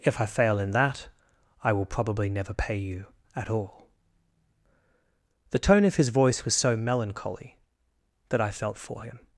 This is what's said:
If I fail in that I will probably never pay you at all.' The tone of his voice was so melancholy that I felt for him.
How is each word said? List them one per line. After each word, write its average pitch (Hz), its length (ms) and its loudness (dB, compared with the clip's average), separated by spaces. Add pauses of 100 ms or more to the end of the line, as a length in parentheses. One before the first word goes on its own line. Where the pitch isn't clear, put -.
If - 160 2
I 113 60 0
fail 107 320 2
in 98 140 -2
that 131 360 0 (560)
I 113 100 2
will 98 120 0
probably 107 420 -2
never 98 260 -4
pay - 260 -4
you 95 300 -8 (280)
at 107 140 -8
all.' 107 380 -6 (1600)
The 131 80 0
tone 202 240 6
of 196 140 4
his 143 100 4
voice 127 380 2
was 113 100 0
so 120 220 0
melancholy 113 800 -6 (720)
that 120 100 0
I 107 120 0
felt 107 260 -6
for - 260 -12
him. 120 160 -14 (180)